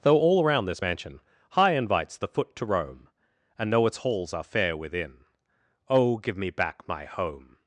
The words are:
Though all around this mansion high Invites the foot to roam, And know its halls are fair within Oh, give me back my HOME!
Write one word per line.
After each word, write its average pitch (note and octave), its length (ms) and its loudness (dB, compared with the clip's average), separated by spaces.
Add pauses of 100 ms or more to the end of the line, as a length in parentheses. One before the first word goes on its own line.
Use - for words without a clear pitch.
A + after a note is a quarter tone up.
Though D3 160 6
all E3+ 260 4
around C#3+ 220 2
this F2+ 180 -4
mansion E2+ 400 -4 (300)
high F#3+ 220 4
Invites G2+ 460 0
the - 100 -6
foot - 280 -4
to B2 100 -6
roam, C#2+ 420 -2 (500)
And G#2+ 120 -4
know A#2 160 4
its A2 120 -2
halls G2 340 -4
are D#2+ 120 -6
fair F2+ 320 0
within D#2 480 -8 (640)
Oh, B2 300 2
give G#2 180 -6
me F#2+ 140 -4
back - 360 -4
my D2+ 200 -8
HOME! C#2 500 -8 (100)